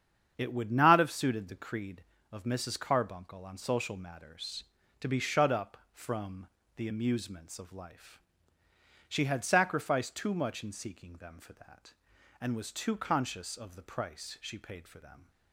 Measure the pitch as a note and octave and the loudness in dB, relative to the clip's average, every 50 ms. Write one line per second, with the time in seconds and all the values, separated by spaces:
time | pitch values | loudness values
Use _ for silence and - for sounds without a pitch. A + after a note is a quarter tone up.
0 | _ _ _ _ _ _ _ - B2+ A#2+ B2 A#2+ A#2 G#2+ A#2 C3 C#3+ D#3+ E3+ E3+ | _ _ _ _ _ _ _ -6 -4 -2 -2 -4 -2 0 4 8 12 12 12 10
1 | E3 C#3+ - - - C3+ A2+ A2 G2+ F2 F#2+ - - - - A2 G2+ G2 F#2 F2 | 8 2 2 0 2 2 2 0 -4 -8 -12 -14 -8 -6 -6 -6 -6 -8 -10 -14
2 | - _ _ _ _ _ A2 G#2 F#2 A#2+ B2 B2 - A#2+ A2 - - - C3+ B2+ | -18 _ _ _ _ _ -14 -6 -2 -2 -2 0 -2 -4 -6 -8 2 4 4 4
3 | A2+ F#2+ F#2+ F2+ F#2 - G2 F#2 F#2 F#2+ F#2+ G2 - - B2 A#2+ - - G#2+ F#2+ | 4 0 -6 -14 -14 -14 -14 -14 -12 -12 -12 -8 -2 0 0 0 0 -4 -8 -8
4 | F#2 F2 E2+ E2 D#2+ D2+ E2 - - - - - - _ _ _ _ _ _ _ | -10 -12 -14 -16 -18 -20 -14 -12 -12 -10 -10 -12 -14 _ _ _ _ _ _ _
5 | - C3 C3 B2+ - - - D3+ D3 C#3 B2+ G#2+ G2+ - - - _ _ _ - | -2 0 0 0 0 2 6 6 6 6 4 0 -2 -6 -12 -20 _ _ _ -12
6 | - - A#2+ G#2+ G#2 G2 F#2+ F#2 F#2+ - _ _ _ _ _ - A#2 A2 A2 A2 | -4 -4 -4 -4 -4 -6 -10 -12 -14 -16 _ _ _ _ _ -6 -6 -4 -2 0
7 | A#2 B2 A#2+ A#2 G2+ - F#2+ E2+ D#2+ F2 - - F#2 E2+ F#2 F#2+ F2+ E2+ E2+ - | 2 2 2 2 0 -6 -12 -14 -14 -16 -14 -14 -14 -14 -14 -14 -14 -14 -18 -20
8 | - - - - _ _ _ _ _ _ _ _ _ _ _ _ _ _ _ - | -20 -20 -20 -20 _ _ _ _ _ _ _ _ _ _ _ _ _ _ _ -20
9 | _ _ - - D3 C3+ C#3+ B2+ - - - F3+ F#3+ F#3 - D3 - - D3 C3 | _ _ 0 0 2 2 0 -2 2 6 6 6 6 6 0 -4 0 2 2 2
10 | B2 - _ - - G#3+ G3+ F3 C#3+ A2+ - - - G#2 G2 - - A2 F2+ - | 2 -2 _ -6 -4 -2 0 0 -2 -2 -2 -6 -10 -8 -10 -8 -10 -10 -10 -12
11 | - F2 F2 E2 F2 E2+ E2+ F2 - - F2 - - - - _ _ - _ _ | -16 -18 -16 -16 -16 -16 -16 -16 -20 -20 -20 -20 -20 -20 -20 _ _ -20 _ _
12 | _ _ _ _ - - _ _ A#2+ B2 A#2+ A2 G2+ - - - - A3+ A3 G#3 | _ _ _ _ -20 -20 _ _ -4 -2 -2 -2 -4 -8 -10 -4 -2 -2 -2 -2
13 | - - E3+ C#3+ B2+ - - F#2 F2 - - - A2+ G2 F2 F2+ F2 - - - | 0 2 2 2 2 0 -6 -10 -10 -10 -12 -12 -12 -14 -14 -16 -16 -8 -6 -6
14 | G#2+ E2+ E2 - - - - - - - - G2 - - G2+ F2 D#2+ - - E2+ | -6 -6 -8 -14 -14 -14 -14 -12 -12 -12 -12 -12 -12 -12 -12 -12 -14 -16 -20 -20
15 | D#2 C#2 C#2 C#2+ - _ _ _ _ _ | -20 -20 -20 -20 -20 _ _ _ _ _